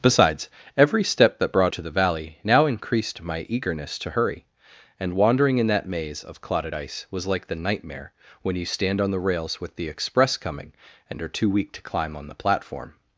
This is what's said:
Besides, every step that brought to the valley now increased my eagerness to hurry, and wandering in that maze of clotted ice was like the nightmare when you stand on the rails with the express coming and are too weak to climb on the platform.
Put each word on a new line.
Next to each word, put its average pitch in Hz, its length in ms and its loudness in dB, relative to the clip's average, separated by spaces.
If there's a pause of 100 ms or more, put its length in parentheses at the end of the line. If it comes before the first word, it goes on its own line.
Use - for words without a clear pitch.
Besides, 87 480 4 (260)
every 147 280 4
step - 340 4
that 90 140 0
brought 92 220 4
to - 140 -2
the 80 100 -6
valley 80 540 0
now 131 220 4
increased 117 540 -2
my 82 280 -6
eagerness 85 500 -4
to - 120 -6
hurry, 117 340 -2 (520)
and 90 180 -4
wandering 127 440 4
in 113 80 2
that 104 220 0
maze 80 340 -6
of - 180 -16
clotted 80 340 -4
ice 73 360 -10
was 90 160 -6
like 95 220 -2
the 85 80 -4
nightmare 80 560 -6 (320)
when 92 120 0
you 87 120 -4
stand 98 340 -2
on 101 80 2
the 95 100 -2
rails 87 400 -2
with - 160 -10
the 82 140 -6
express - 480 0
coming - 360 -10 (360)
and - 140 -8
are 80 60 -6
too - 200 0
weak 98 240 0
to - 80 -16
climb 80 340 -4
on 71 120 -10
the 71 80 -14
platform. 82 580 -2 (240)